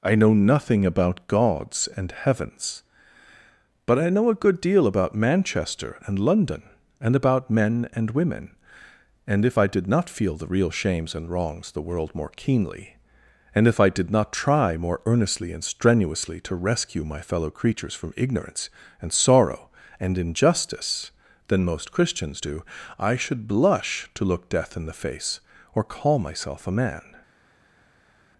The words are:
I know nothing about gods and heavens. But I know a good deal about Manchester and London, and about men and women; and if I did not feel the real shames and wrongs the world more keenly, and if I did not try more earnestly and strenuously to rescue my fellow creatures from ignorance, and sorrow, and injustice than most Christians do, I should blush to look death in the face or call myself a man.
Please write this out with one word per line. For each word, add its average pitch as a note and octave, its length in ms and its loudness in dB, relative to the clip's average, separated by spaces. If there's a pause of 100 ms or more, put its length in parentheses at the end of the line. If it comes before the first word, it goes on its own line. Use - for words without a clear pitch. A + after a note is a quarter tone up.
I G2+ 120 2
know A2 180 6
nothing G#2+ 500 4
about F2+ 440 0
gods G#2 680 0
and F#2 160 -6
heavens. - 720 -4 (1040)
But A#2+ 140 4
I E3+ 100 0
know G#3+ 220 2
a G#3 100 -2
good F#3+ 180 4
deal F3+ 280 4
about F#2+ 260 2
Manchester A2+ 960 0
and G2 100 0
London, C3 460 2 (360)
and A#2 160 2
about C3 360 2
men A2 420 2
and A2+ 160 -2
women; A#2 460 -2 (720)
and G#2 180 2
if B2 140 2
I G#2 100 4
did F#2 200 -2
not D3 220 0
feel F2+ 280 -4
the E2 100 -10
real F#2 240 0
shames E2 440 -2
and E2 140 -8
wrongs E2+ 440 -4
the D#2+ 80 -6
world E2+ 340 -6
more D#2 160 -8
keenly, - 640 -2 (580)
and G#2+ 140 4
if A2+ 140 4
I G2 80 8
did F#2 200 -2
not G#2+ 220 0
try B2+ 460 0
more E2+ 280 -4
earnestly A2 460 0
and E2 140 -10
strenuously F#2 760 2
to - 140 -6
rescue F2 480 -4
my D#2 160 -8
fellow D#2+ 320 -4
creatures - 440 -4
from - 200 -10
ignorance, - 540 -4 (320)
and E2+ 100 -8
sorrow, - 580 4 (300)
and F#2 180 0
injustice - 960 -2 (380)
than F#2 160 2
most E2+ 260 -6
Christians F#2 500 -2
do, D2+ 240 -8 (360)
I A2 180 0
should A#2 320 -6
blush A#2+ 640 0
to G2+ 140 -4
look F2 240 -2
death - 260 -4
in E2 80 -8
the D#2+ 80 -10
face - 480 -8 (340)
or G#2+ 100 -2
call D3 340 0
myself D2+ 480 -8
a F2+ 60 -4
man. G2+ 440 -4 (1200)